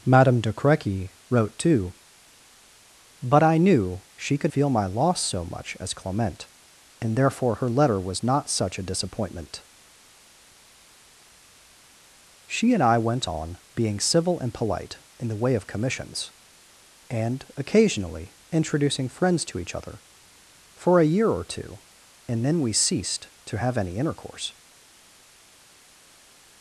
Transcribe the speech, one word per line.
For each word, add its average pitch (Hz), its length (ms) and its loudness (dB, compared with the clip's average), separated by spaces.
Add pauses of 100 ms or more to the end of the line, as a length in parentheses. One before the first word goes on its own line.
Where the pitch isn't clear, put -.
Madame 127 380 6
de 110 100 -2
Crequy 104 600 0 (180)
wrote 110 300 0
too. 107 340 2 (1300)
But 135 220 4
I 160 160 4
knew 107 420 2 (140)
she - 200 -4
could 147 180 -2
feel 143 240 0
my 110 160 2
loss 131 340 0
so - 240 -4
much - 360 -12
as - 140 -8
Clement, 101 520 -4 (560)
and 113 140 -2
therefore 131 400 2
her 127 120 -4
letter 120 320 2
was 92 220 -6
not 131 260 0
such - 300 -4
a 98 60 -8
disappointment. 90 800 -8 (2750)
She - 260 0
and 190 120 4
I 117 140 6
went 113 300 -2
on 82 300 -8 (180)
being 107 240 -2
civil 170 400 0
and 143 140 -4
polite - 460 -6 (200)
in 120 100 -6
the 110 80 -4
way 123 180 0
of 101 120 -4
commissions, - 640 -6 (760)
and 120 380 -4 (100)
occasionally 101 800 0 (140)
introducing 143 580 0
friends 180 380 0
to - 120 -10
each 87 160 -8
other, - 280 -12 (720)
for 175 260 4
a 156 60 6
year 190 240 2
or 85 140 -2
two, - 340 -12 (500)
and 117 160 -2
then 160 160 2
we 117 120 0
ceased - 560 -2 (180)
to - 100 -6
have 123 220 0
any 92 180 -4
intercourse. - 560 -6 (2000)